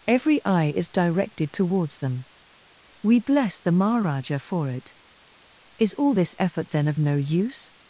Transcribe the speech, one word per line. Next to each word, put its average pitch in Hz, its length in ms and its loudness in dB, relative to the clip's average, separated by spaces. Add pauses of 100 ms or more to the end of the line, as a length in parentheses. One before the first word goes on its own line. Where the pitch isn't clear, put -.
Every 262 360 2
eye 170 320 2
is 175 140 -2
directed 175 640 -2
towards 180 460 -2
them. 127 260 -4 (760)
We 233 160 4
bless 262 400 0
the 175 120 0
Maharaja 175 680 0
for 160 280 -4
it. 127 280 -10 (800)
Is 214 160 2
all 285 200 2
this 190 260 0
effort 175 320 -2
then 147 180 0
of 151 120 -2
no 147 180 2
use? 165 560 -2 (180)